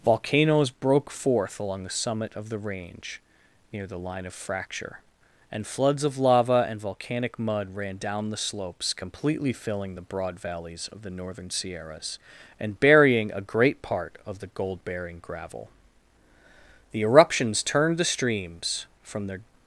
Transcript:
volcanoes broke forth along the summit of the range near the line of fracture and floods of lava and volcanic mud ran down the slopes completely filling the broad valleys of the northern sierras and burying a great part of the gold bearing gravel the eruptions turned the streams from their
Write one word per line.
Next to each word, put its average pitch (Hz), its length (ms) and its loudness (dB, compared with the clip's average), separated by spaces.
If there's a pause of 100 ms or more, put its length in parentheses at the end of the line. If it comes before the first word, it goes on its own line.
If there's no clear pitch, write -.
volcanoes 147 680 4
broke 135 400 2
forth 113 480 0
along 98 240 -4
the 92 80 -10
summit 110 440 -4
of 107 140 -10
the 113 80 -6
range 95 640 -10 (520)
near 101 140 -8
the 90 140 -10
line 92 260 -8
of 90 80 -10
fracture - 680 -8 (520)
and 107 160 -8
floods 139 360 2
of 135 140 -2
lava 123 520 6
and 107 120 -8
volcanic 120 560 -6
mud 107 380 -2
ran 98 240 -6
down 107 300 -4
the 107 80 -6
slopes - 560 -6
completely 143 580 -2
filling 98 460 -6
the 87 60 -12
broad 92 380 -4
valleys 85 520 -8
of 107 100 -16
the 101 80 -10
northern 90 400 -10
sierras 80 680 -8 (420)
and 107 200 -6
burying 135 540 8
a 98 80 -6
great - 400 2
part 87 440 -6
of 98 140 -10
the 95 80 -10
gold 95 360 -6
bearing 90 360 -8
gravel 85 500 -12 (1200)
the 110 100 -2
eruptions 123 600 6
turned 160 360 2
the 175 60 0
streams 95 840 -2 (160)
from 101 240 -6
their 95 140 -6 (260)